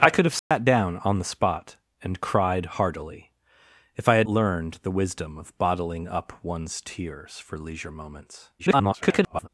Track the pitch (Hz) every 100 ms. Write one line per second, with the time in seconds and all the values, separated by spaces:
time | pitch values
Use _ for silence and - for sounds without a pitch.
0 | 156 - 170 - _ 139 123 123 95 87
1 | 98 101 - - 101 80 - - _ _
2 | 92 90 - 107 92 92 87 - 95 78
3 | 78 - _ _ _ _ _ _ _ -
4 | - 113 110 107 104 87 82 - 95 92
5 | 95 - 78 78 82 _ 90 90 85 82
6 | 87 87 - - 85 85 82 - - -
7 | 87 71 - - - 78 80 80 80 78
8 | 78 73 - - - _ - 139 101 -
9 | - - 190 - -